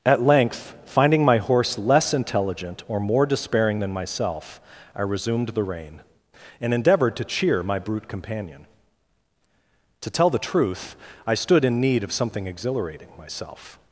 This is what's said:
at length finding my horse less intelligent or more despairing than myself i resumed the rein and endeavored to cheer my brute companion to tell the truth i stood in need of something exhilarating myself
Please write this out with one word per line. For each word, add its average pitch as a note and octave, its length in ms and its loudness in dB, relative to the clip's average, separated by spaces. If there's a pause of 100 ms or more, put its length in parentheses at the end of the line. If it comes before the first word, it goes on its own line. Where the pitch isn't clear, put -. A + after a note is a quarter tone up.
at B2+ 160 4
length C3 520 2 (120)
finding D3+ 380 4
my B2 140 6
horse A#2+ 400 0
less C3 360 2
intelligent G2 760 -4
or G#2 120 -2
more G#2+ 260 2
despairing A2 560 0
than G2 120 -2
myself F#2 680 -6 (340)
i G2+ 80 -4
resumed A2+ 480 -2
the G#2+ 140 -2
rein D#2+ 380 -10 (580)
and A#2+ 120 -2
endeavored A#2+ 440 4
to A#2+ 80 -6
cheer C3 380 0
my G2 180 -2
brute G#2+ 260 -6
companion A2 600 -10 (1400)
to - 80 -8
tell E3+ 200 4
the B2+ 80 0
truth - 560 -2 (320)
i A2+ 80 2
stood D#3 300 4
in A#2+ 160 2
need B2+ 240 2
of F#2+ 80 -8
something G2+ 340 -4
exhilarating F#2 640 -6 (100)
myself - 600 -14 (120)